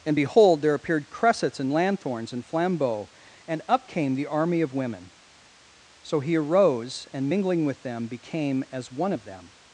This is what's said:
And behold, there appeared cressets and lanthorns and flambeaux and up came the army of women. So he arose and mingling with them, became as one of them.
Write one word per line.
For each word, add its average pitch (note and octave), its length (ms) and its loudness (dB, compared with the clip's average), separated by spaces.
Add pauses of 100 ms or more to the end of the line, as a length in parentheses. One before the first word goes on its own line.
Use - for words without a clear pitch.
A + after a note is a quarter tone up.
And D3+ 120 2
behold, D#3 460 6
there D3+ 120 2
appeared D3+ 360 -2
cressets A3+ 500 0
and C3+ 120 -2
lanthorns D3 600 -2
and A#2+ 120 -8
flambeaux D3 640 -2 (380)
and D#3+ 200 -4
up B3+ 200 2
came C#3+ 260 -2
the C#3 140 -2
army E3 340 0
of C3+ 120 -2
women. A2 380 -6 (920)
So D#3+ 180 -2
he D#3+ 160 0
arose D3+ 760 2
and C#3 200 -2
mingling F3+ 360 2
with C3+ 180 -2
them, A#2 240 -6
became C3+ 640 -4
as C3 200 -10
one E3+ 220 -4
of A#2+ 140 -6
them. F2+ 280 -16 (220)